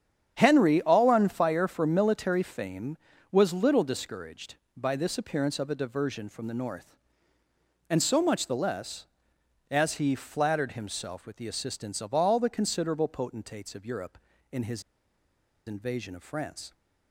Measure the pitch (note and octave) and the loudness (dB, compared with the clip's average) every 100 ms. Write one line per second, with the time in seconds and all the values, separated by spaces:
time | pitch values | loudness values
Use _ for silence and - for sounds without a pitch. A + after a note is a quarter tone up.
0 | _ _ _ - A#3+ D4+ F3 D3+ D#3 F3+ | _ _ _ 4 6 8 6 4 6 6
1 | B3 A#3 G3 - E3 D#3+ F#3 - D#3 E3+ | 6 6 2 2 0 2 -2 0 2 2
2 | G#3+ G#3+ F#3+ F3+ F3+ - F#2+ F#2 A#2+ D#3+ | 2 0 0 -2 -2 -8 -10 -8 -10 -10
3 | _ _ _ F#3 G3 F3+ A#3+ C#4+ C#3+ B2 | _ _ _ 4 4 4 4 4 2 -4
4 | - G2+ E2 D#2+ - - _ - C3 C3+ | -6 -12 -12 -16 -18 -20 _ -6 -4 -2
5 | F3 - - D3+ C#3 - C#3 C#3+ C3 C3 | -4 -4 -4 -2 -2 -2 -6 -4 -4 -2
6 | C#3 - G#2 - A2+ A#2 B2+ F2 - _ | -4 -4 -12 -8 -6 -4 -4 -8 -14 _
7 | _ _ _ _ _ _ _ _ _ E3 | _ _ _ _ _ _ _ _ _ 0
8 | - C#4+ F4 A3 - B2 F3+ F#2+ A#2 - | 4 2 4 0 -2 -2 -2 -4 -10 -14
9 | _ _ _ _ _ _ _ C#3+ D#3 - | _ _ _ _ _ _ _ 2 2 2
10 | C#3+ C3 - - D3+ D#3 C3 A#2+ G2+ - | 0 0 -4 0 2 2 -2 -6 -8 -8
11 | G2+ F2+ - - A2+ - C3 - G#2+ F#2+ | -8 -12 -14 -12 -8 -6 -8 -8 -8 -8
12 | G#2 C#3+ F3+ A#3 A#3 - G#3 - E3 D#3 | -2 2 4 2 0 0 -2 0 -2 0
13 | D#3 - B2 A#2 - G#2+ G2 G2+ G#2 A#2 | -2 -2 -6 -8 -12 -14 -12 -14 -10 -8
14 | F2+ - _ _ _ C3 A2 A2+ - _ | -10 -16 _ _ _ -6 -4 -6 -10 _
15 | _ _ _ _ _ _ - G2+ A#2+ B2 | _ _ _ _ _ _ -12 -8 -6 -6
16 | G2+ F2 - D3+ A2+ F2+ - _ _ _ | -8 -14 -10 -8 -8 -10 -18 _ _ _
17 | _ | _